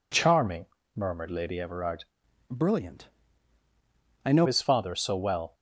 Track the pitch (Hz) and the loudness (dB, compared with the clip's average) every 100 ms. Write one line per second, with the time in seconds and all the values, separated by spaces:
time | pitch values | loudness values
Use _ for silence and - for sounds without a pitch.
0 | _ - 165 170 113 85 - _ _ - | _ 2 4 4 2 -4 -10 _ _ -6
1 | 95 85 82 85 85 90 87 87 87 85 | -4 -4 -6 -4 -4 -6 -6 -4 -6 -6
2 | - _ _ _ _ 123 165 214 90 69 | -12 _ _ _ _ -2 0 0 -4 -14
3 | - _ _ _ _ _ _ _ _ _ | -20 _ _ _ _ _ _ _ _ _
4 | _ _ 135 151 165 120 - 127 92 90 | _ _ 2 4 4 2 2 2 2 -6
5 | - 95 98 90 82 _ | -4 -2 -2 -2 -6 _